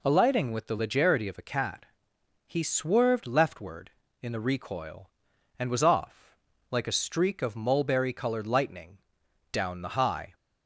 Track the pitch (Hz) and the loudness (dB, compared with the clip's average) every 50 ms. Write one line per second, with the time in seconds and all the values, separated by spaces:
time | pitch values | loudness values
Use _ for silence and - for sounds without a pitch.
0 | _ 135 147 175 220 269 262 220 147 120 110 110 - - 113 104 113 107 - 135 | _ 4 4 6 4 4 4 2 0 0 -4 -6 -4 -4 -2 -2 -2 0 2 2
1 | 156 185 165 120 110 98 92 - - - - 139 131 101 - - - _ _ _ | 4 4 4 2 0 -4 -8 -10 -14 -6 -4 -4 -4 -4 -8 -12 -20 _ _ _
2 | _ _ _ _ _ _ _ _ _ _ - 170 156 - - - - 156 196 233 | _ _ _ _ _ _ _ _ _ _ -4 -4 -4 -2 -4 -4 0 2 4 4
3 | 247 247 254 240 - 120 117 143 165 156 - - 104 90 80 85 90 - _ _ | 4 4 2 0 -2 0 2 2 2 2 0 -10 -12 -12 -12 -12 -16 -18 _ _
4 | _ _ _ _ - 117 117 110 110 127 139 127 - - 98 85 80 80 - 90 | _ _ _ _ -8 -6 -6 -2 0 0 0 -2 -2 -8 -8 -8 -8 -10 -12 -14
5 | 95 _ _ _ _ _ _ _ _ _ _ - 131 123 123 117 147 165 170 90 | -20 _ _ _ _ _ _ _ _ _ _ -6 -4 -2 0 2 4 4 4 2
6 | - - - _ - _ _ _ _ _ _ _ _ _ - 120 117 117 - - | 0 -8 -18 _ -20 _ _ _ _ _ _ _ _ _ -4 -2 -2 -2 -4 -4
7 | - - - 165 180 196 202 - 139 117 104 110 107 123 135 143 139 135 135 131 | -4 -4 -2 0 0 0 0 -4 -6 -6 -4 -4 0 2 2 2 2 2 0 0
8 | 131 131 123 - - 120 110 110 104 107 120 131 143 104 95 87 82 85 101 - | 0 -2 -4 -4 -4 -4 -2 -2 -2 2 2 2 2 0 -8 -14 -16 -16 -20 -20
9 | _ _ _ _ _ _ _ _ _ _ - 107 95 92 90 90 87 87 - 131 | _ _ _ _ _ _ _ _ _ _ -2 -2 -2 -2 -4 -6 -8 -4 0 0
10 | 131 113 87 76 - - - _ _ _ _ _ _ | 2 2 0 -4 -8 -14 -20 _ _ _ _ _ _